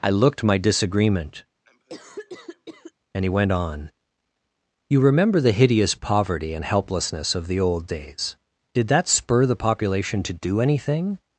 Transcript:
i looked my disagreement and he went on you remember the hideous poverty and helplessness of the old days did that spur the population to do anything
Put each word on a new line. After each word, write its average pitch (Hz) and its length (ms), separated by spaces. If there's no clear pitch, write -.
i 101 60
looked 110 340
my 101 140
disagreement 95 840
and 95 80
he 92 40
went 98 220
on 80 400
you 139 100
remember 165 400
the 123 140
hideous 107 420
poverty 87 580
and 78 120
helplessness 90 680
of 85 140
the 92 140
old 85 260
days 73 480
did 113 160
that 156 180
spur - 380
the 123 100
population 101 680
to 92 100
do 92 260
anything 147 600